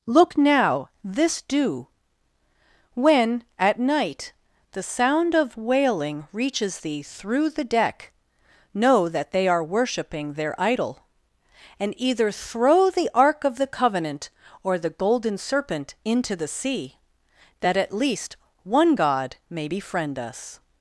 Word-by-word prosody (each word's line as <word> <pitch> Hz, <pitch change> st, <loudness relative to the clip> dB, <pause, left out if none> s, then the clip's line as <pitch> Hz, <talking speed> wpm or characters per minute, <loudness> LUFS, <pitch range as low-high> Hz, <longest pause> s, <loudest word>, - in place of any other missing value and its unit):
Look 335 Hz, +9 st, +6 dB
now, 275 Hz, -, +4 dB
this 300 Hz, -, 0 dB
do! 280 Hz, +1 st, -1 dB, 1.1 s
When, 245 Hz, -4 st, +4 dB, 0.2 s
at 200 Hz, +4 st, +3 dB
night, 255 Hz, -, -1 dB, 0.4 s
the 190 Hz, -, -7 dB
sound 295 Hz, -, +1 dB
of 295 Hz, -8 st, +1 dB
wailing 220 Hz, -, 0 dB
reaches 225 Hz, -4 st, -3 dB
thee 150 Hz, -2 st, -7 dB
through 255 Hz, -, -2 dB
the 300 Hz, +1 st, -4 dB
deck, 230 Hz, -3 st, -1 dB, 0.6 s
know 225 Hz, -4 st, +4 dB
that 145 Hz, -3 st, -5 dB
they 190 Hz, 0 st, +1 dB
are 175 Hz, -2 st, +3 dB
worshipping 160 Hz, -6 st, -3 dB
their 155 Hz, +2 st, -5 dB
idol, 220 Hz, +7 st, -1 dB, 0.7 s
and 200 Hz, 0 st, -3 dB
either 240 Hz, -3 st, +1 dB
throw 285 Hz, -, +3 dB
the 360 Hz, -2 st, -1 dB
Ark 290 Hz, +5 st, +5 dB
of 275 Hz, -3 st, 0 dB
the 275 Hz, 0 st, 0 dB
Covenant 180 Hz, -, -2 dB, 0.3 s
or 185 Hz, -1 st, 0 dB
the 165 Hz, -1 st, -3 dB
golden 210 Hz, +6 st, 0 dB
serpent 185 Hz, -, -4 dB
into 225 Hz, -1 st, -1 dB
the 160 Hz, -4 st, -6 dB
sea, 155 Hz, -, -5 dB, 0.6 s
that 180 Hz, +1 st, +1 dB
at 195 Hz, -, 0 dB
least 225 Hz, -, -2 dB, 0.3 s
one 295 Hz, -, +4 dB
God 135 Hz, -, 0 dB
may 155 Hz, -3 st, -6 dB
befriend 165 Hz, -4 st, -5 dB
us." 115 Hz, -2 st, -11 dB
220 Hz, 135 wpm, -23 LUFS, 170-265 Hz, 1.1 s, Look